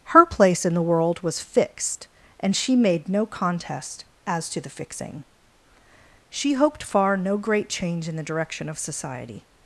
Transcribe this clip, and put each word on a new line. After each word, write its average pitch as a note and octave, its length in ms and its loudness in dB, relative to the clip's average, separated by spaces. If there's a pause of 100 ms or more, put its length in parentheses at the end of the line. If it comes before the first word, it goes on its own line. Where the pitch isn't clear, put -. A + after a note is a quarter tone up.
Her E4 200 10
place F#3+ 400 4
in E3+ 80 2
the F3 80 2
world E3 400 2
was D#3+ 180 -4
fixed, - 680 -2 (320)
and G3 160 0
she - 200 0
made F#3 320 2
no G3+ 180 0
contest F3 800 -6 (220)
as E3+ 220 -4
to D#3+ 120 -6
the C#3 80 -14
fixing. - 540 -12 (1040)
She - 240 -2
hoped D4 300 2
far G3 340 2
no F#3+ 200 -2
great G#3 320 -2
change E3+ 380 -4
in D#3+ 80 -8
the D#3+ 80 -6
direction D#3 460 -6
of D#3 100 -10
society. B2 680 -10 (200)